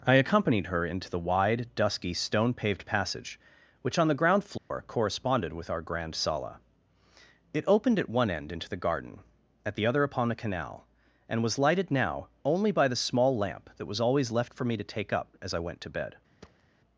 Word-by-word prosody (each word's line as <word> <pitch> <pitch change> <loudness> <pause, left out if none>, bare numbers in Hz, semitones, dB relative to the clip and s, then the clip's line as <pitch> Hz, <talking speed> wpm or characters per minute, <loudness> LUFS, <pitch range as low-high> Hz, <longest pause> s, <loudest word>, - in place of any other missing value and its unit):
I 130 - +7
accompanied 135 - +5
her 85 -2 0
into 85 +2 -5
the 90 - -2
wide, 95 +7 +2
dusky, 105 -5 0
stone 115 +7 +2
paved 105 -6 -2
passage - - -2 0.4
which - - -2
on 165 -2 +5
the 155 - +4
ground 185 +7 +5
floor 205 - -9
corresponded - - 0
with 85 0 -10
our 80 - -3
grand 80 0 -6
sala. - - -2 0.9
It 150 +1 -2
opened 215 +3 +5
at - - +1
one 120 0 +2
end 75 -3 -5
into 85 0 -8
the 100 - -6
garden, 75 -9 -3 0.4
at - - -4
the 105 - +1
other 145 +4 +4
upon 130 -4 0
the 115 - -1
canal, 95 -9 -6 0.4
and 115 - -1
was 115 -1 +1
lighted 160 +7 +3
now 135 -4 0 0.2
only 185 +9 +3
by 140 - +5
the 125 - -3
small 125 +2 +3
lamp 100 -4 -5
that - - -9
was 100 - -3
always 125 +2 +3
left 120 +1 -1
for 130 - -5
me 115 -1 0
to 105 - -6
take - - -7
up - - -2
as - - -7
I - - -1
went 85 -2 -8
to - - -10
bed. - - -7
115 Hz, 200 wpm, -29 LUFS, 90-140 Hz, 0.9 s, I